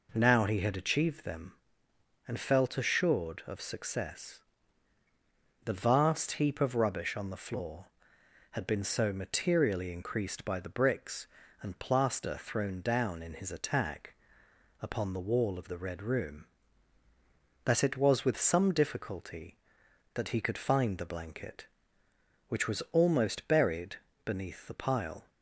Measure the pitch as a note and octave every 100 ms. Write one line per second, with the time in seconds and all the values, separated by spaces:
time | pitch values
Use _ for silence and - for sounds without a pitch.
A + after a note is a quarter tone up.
0 | _ A2+ A#2 A#2+ G#2 G#2 G2 G2 - -
1 | E3 C#3+ - E2 D#2+ _ _ _ _ _
2 | _ _ - A#2 - C3+ C3 - - -
3 | F3+ A#2 E2 E2 - G#2 - A2 - B2
4 | E2+ F2+ - - _ _ _ _ _ _
5 | _ _ _ _ _ _ - F#2+ A#2 C3
6 | D#3 D#3 - - D3 - C3+ A#2+ G#2+ F#2
7 | E2+ A2+ G2+ F#2+ - G#2 E2+ D#2+ - _
8 | _ _ _ _ _ - F#2+ G#2+ G2 -
9 | G#2+ F#2+ F#2+ - F3+ E3+ C3 F#2 F2+ F2
10 | - A2+ F#2+ - - F#2 - - C3 -
11 | - - - - - _ G#2 F2+ - C3
12 | C3+ - - D2 - A2+ G2+ F#2 A#2 A#2+
13 | A2+ E2+ E2 D#2 F2 E2+ - C#3+ F2 C#2+
14 | - _ _ - _ _ _ _ A2 -
15 | G2 F#2 F#2 B2 A2 F2+ - F2 F#2 F2+
16 | G#2 C3 D#2 D2 - _ _ _ _ _
17 | _ _ _ _ _ _ - A#2+ C#3 C3
18 | C#3 C3 C3+ A2 - F3 G3 D#3 C#3+ -
19 | - F2+ - E2 E2+ _ _ _ _ _
20 | _ - A2 A2+ - G#2 - C3+ A#2+ F2+
21 | E2+ E2+ E2 - - - - _ _ _
22 | _ _ _ _ _ A2+ - G#2+ - E3
23 | F3 D3+ G#2+ - - D#3 A2 E2 F2 -
24 | _ _ - F#2+ F#2+ - - - - C3
25 | E2+ - - _